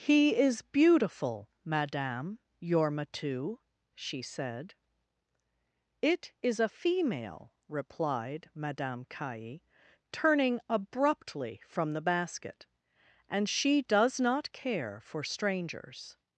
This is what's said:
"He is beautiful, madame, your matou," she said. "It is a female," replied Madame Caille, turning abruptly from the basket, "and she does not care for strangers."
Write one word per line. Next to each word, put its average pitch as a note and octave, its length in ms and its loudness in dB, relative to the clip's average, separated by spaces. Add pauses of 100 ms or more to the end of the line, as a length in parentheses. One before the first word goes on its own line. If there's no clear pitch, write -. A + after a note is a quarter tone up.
"He D4 320 6
is C4+ 280 4
beautiful, A3 840 4 (160)
madame, D3 760 -2 (200)
your E3+ 300 2
matou," D3 680 -4 (340)
she - 300 -10
said. C3 500 -8 (1300)
"It E4 400 0
is A#3 180 0
a A3+ 80 2
female," G#3 880 -2 (140)
replied C#3+ 880 -4
Madame C3+ 540 -4
Caille, A#2+ 500 -10 (540)
turning C#4 560 4
abruptly G3+ 960 -2
from D#3 240 -2
the D#3 100 -2
basket, F3 640 -4 (640)
"and G3+ 200 0
she C#4+ 340 2
does A3+ 380 4
not B3+ 320 0
care B2 480 -6
for D3+ 240 -8
strangers." - 920 -6 (200)